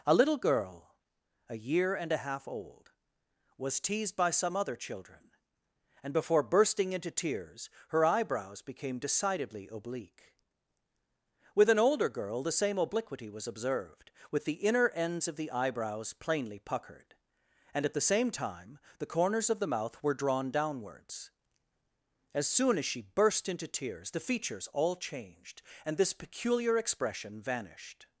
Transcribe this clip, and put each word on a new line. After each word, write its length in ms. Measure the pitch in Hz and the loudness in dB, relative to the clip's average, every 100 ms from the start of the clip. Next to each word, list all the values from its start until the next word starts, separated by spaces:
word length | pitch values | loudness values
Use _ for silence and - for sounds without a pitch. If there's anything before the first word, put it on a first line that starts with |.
A 120 | - | 6
little 220 | 175 277 294 | 6 6 4
girl, 580 | 170 127 95 87 - _ _ _ _ _ - | 4 2 0 -10 -20 _ _ _ _ _ -12
a 80 | |
year 380 | 113 113 165 185 | -10 0 0 0
and 180 | 180 165 | -2 -2
a 140 | 156 | -2
half 220 | 139 139 - | -2 -6 -4
old, 420 | 123 82 - - _ _ _ _ _ _ | -8 -8 -16 -20 _ _ _ _ _ _
was 240 | - 135 127 | -6 -4 -2
teased 360 | - 214 214 | -2 -2 -2
by 160 | - 175 | 0 2
some 240 | 160 175 | 2 0
other 200 | 185 196 | 0 -2
children, 540 | 120 - 101 92 - _ _ _ _ _ _ _ _ | -4 -8 -10 -10 -20 _ _ _ _ _ _ _ _
and 100 | 139 | -2
before 300 | 151 - 160 | -2 4 4
bursting 500 | 113 180 208 - 185 | 6 6 6 4 0
into 200 | 185 165 | -2 -4
tears 580 | - 165 110 82 - - - - | -2 -2 -4 -6 -14 -16 -16 -2
her 140 | 160 | 4
eyebrows 600 | 160 214 190 123 98 101 | 4 4 2 -2 -4 -12
became 340 | - 127 139 127 | -12 -8 -6 -4
decidedly 680 | 139 - 196 185 120 107 98 | -2 0 0 -2 -4 -8 -10
oblique. 680 | 107 113 123 92 _ - _ _ _ _ _ _ _ _ _ _ _ _ | -10 -8 -8 -10 _ -20 _ _ _ _ _ _ _ _ _ _ _ _
With 160 | - 208 | 4 6
an 80 | 214 | 8
older 320 | 240 294 160 | 6 4 0
girl 320 | 117 101 117 | -2 -4 -2
the 100 | 147 | -2
same 280 | - 202 196 | 0 0 0
obliquity 500 | 160 214 220 135 110 | 0 0 -4 -10 -10
was 180 | 104 117 | -8 -8
observed, 600 | 107 123 127 87 - - - - | -4 -2 -2 -4 -16 -20 -20 -4
with 140 | 147 | -2
the 180 | 156 147 | -2 0
inner 260 | 208 247 240 | 2 2 2
ends 380 | 165 170 170 170 | 0 -2 -2 -4
of 80 | |
the 160 | 151 156 | -6 -4
eyebrows 600 | 123 131 120 110 107 110 | 0 0 0 -4 -4 -8
plainly 440 | - - 160 117 101 | -8 -2 -2 -2 -8
puckered; 560 | - 127 - - _ - _ _ _ _ _ | -6 -6 -6 -20 _ -20 _ _ _ _ _
and 140 | 143 | -2
at 80 | 143 | 0
the 80 | 151 | 0
same 300 | - 202 247 | 2 2 2
time 480 | - 113 87 90 143 - - | -2 -6 -6 -16 -20 -20 -12
the 80 | |
corners 460 | 143 165 185 226 214 | -4 2 2 2 0
of 80 | 208 | 0
the 80 | 190 | 0
mouth 340 | 117 113 - | 0 -2 -2
were 140 | 147 | -2
drawn 340 | 135 139 131 131 | 2 2 0 0
downwards. 800 | 147 156 139 101 - - - - _ _ _ _ _ _ _ _ _ _ | 0 0 -4 -10 -14 -14 -14 -14 _ _ _ _ _ _ _ _ _ _
As 140 | 143 143 | -2 0
soon 320 | - 262 190 | 2 4 2
as 60 | |
she 280 | 127 123 101 | -2 -6 -4
burst 340 | - 214 - - | 4 4 4 -4
into 200 | 175 160 | -6 -6
tears, 420 | - 131 87 92 | -4 -4 -6 -6
the 100 | 165 | -6
features 480 | - 247 - 101 - | -2 -4 -4 -8 -6
all 220 | 139 165 | 0 0
changed 680 | 180 - 143 98 87 - - - - | 0 -8 -10 -12 -16 -18 -18 -20 -8
and 120 | 156 156 | -4 2
this 160 | 185 | 2
peculiar 640 | - - - 233 240 233 | 2 -12 -6 0 2 2
expression 640 | 226 226 - 120 - 104 107 | 2 0 0 -2 -2 -10 -8
vanished. 680 | 107 123 92 - - - - _ | -4 -4 -4 -14 -18 -18 -20 _